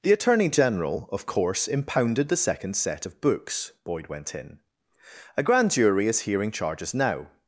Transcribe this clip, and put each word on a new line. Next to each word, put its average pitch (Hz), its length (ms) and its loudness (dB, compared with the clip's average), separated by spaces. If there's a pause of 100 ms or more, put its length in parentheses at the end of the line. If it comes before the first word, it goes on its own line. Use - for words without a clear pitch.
"The 190 100 4
attorney 214 360 4
general, 92 640 2
of - 140 -6
course, 92 420 0
impounded 135 640 0
the - 80 0
second 95 380 -4
set 78 300 -4
of - 160 -12
books," - 540 -2 (100)
Boyd 80 240 -6
went 73 280 -10
in. 73 240 -12 (760)
"A 156 80 0
grand 240 280 4
jury 104 360 4
is 113 140 0
hearing 104 300 0
charges - 420 -6
now." 107 360 -2 (200)